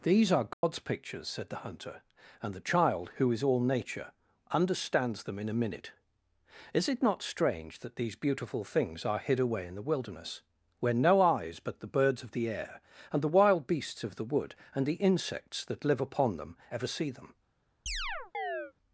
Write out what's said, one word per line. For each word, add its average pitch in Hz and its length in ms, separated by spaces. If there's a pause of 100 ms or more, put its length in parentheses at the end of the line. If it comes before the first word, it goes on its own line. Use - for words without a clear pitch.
"These 196 280
are 143 120
God's - 360
pictures," - 500
said - 200
the - 120
hunter, - 400 (400)
"and 104 140
the - 120
child, 120 500
who 127 140
is 117 120
all 127 160
nature, 123 540 (360)
understands 151 760
them 98 140
in 107 100
a 110 120
minute. - 320 (840)
Is 180 160
it 269 140
not 214 180
strange 87 580
that - 180
these 113 180
beautiful 110 480
things 95 420
are 107 140
hid 131 200
away 113 280
in 90 80
the 101 60
wilderness, 113 600 (380)
where 120 140
no 165 280
eyes 110 380
but - 220
the 107 120
birds 135 300
of 117 80
the 117 180
air, - 320 (300)
and 147 100
the 156 140
wild 190 320
beasts - 360
of 107 120
the 110 100
wood, 123 300 (180)
and 139 140
the 156 120
insects - 680
that - 200
live 143 160
upon 131 360
them, 76 200 (120)
ever 120 160
see 151 240
them? - 240 (1600)